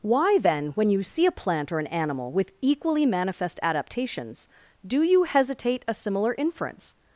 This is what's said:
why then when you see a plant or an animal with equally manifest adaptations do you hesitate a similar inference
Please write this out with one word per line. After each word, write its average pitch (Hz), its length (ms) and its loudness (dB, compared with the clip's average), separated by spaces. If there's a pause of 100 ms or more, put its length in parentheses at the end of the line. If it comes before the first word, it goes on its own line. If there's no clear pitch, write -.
why 302 380 4
then 151 300 0
when 214 200 2
you 196 140 2
see 330 240 2
a 359 40 4
plant 156 400 -2
or 165 60 -2
an 156 80 -2
animal 143 460 -4
with 185 280 -2
equally 302 460 0
manifest 180 560 -2
adaptations 156 840 -4 (380)
do 254 180 0
you 359 220 4
hesitate 262 640 0
a 226 60 -4
similar 208 400 0
inference - 640 -6 (200)